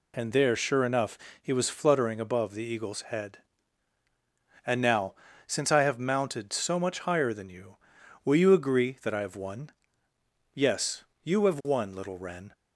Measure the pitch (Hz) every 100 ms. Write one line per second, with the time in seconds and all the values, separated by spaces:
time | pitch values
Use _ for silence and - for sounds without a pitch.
0 | _ - 113 127 139 113 - 135 123 123
1 | 107 - - - - 127 117 - 151 135
2 | 117 110 107 123 104 101 117 113 107 101
3 | - 113 104 - _ _ _ _ _ _
4 | _ _ _ _ _ _ - 123 123 110
5 | 95 - - - - - 143 151 139 123
6 | 127 135 135 120 104 - - 175 175 -
7 | - 170 127 104 95 90 101 - _ _
8 | - - - 151 185 185 139 127 123 135
9 | 110 104 101 101 95 107 147 _ _ _
10 | _ _ _ _ _ - 135 98 - -
11 | _ _ 151 202 202 147 143 135 101 95
12 | 95 92 92 90 98 _ _